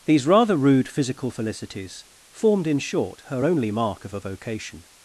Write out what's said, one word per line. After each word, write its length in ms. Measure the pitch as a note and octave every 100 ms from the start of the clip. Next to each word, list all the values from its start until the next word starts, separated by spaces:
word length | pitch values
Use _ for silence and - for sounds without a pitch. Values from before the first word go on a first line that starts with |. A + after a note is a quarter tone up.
These 200 | - D#3
rather 320 | C3 G3+ A#3 E3+
rude 300 | C#3 C3+ B2
physical 420 | - B2+ B2+ B2+
felicities 760 | - A2 - - G#2 F#2+ - - _ _
formed 360 | - A3 G3+ D#3+
in 120 | C#3+
short 440 | - F3+ G2 - -
her 180 | C3
only 280 | C#3+ E3+ A2
mark 340 | G#2 A2+ F#2
of 80 | G2+
a 60 | G2+
vocation. 680 | G2 F#2+ - A2 - D#2+ - _